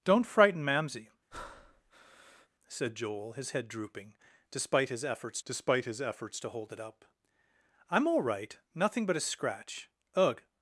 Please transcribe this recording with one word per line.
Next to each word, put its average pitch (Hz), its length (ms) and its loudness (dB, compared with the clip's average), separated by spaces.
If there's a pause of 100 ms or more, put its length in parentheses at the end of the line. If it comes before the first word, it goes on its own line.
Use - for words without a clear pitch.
"Don't 208 200 6
frighten 196 420 6
Mamsie," 151 460 -2 (1600)
said 113 260 -4
Joel, 107 380 -6
his 135 180 -10
head 123 160 -4
drooping, 104 500 -10 (340)
despite 135 380 0
his 120 140 -6
efforts 123 420 -6
despite 127 400 0
his 117 140 -6
efforts 117 400 -8
to 117 100 -8
hold 107 240 -10
it 107 60 -12
up. 110 260 -16 (880)
"I'm 233 160 4
all 330 160 2
right; 107 360 -4 (140)
nothing 208 320 0
but 180 120 2
a 147 40 0
scratch. - 680 -6 (280)
Ugh! 175 260 4 (200)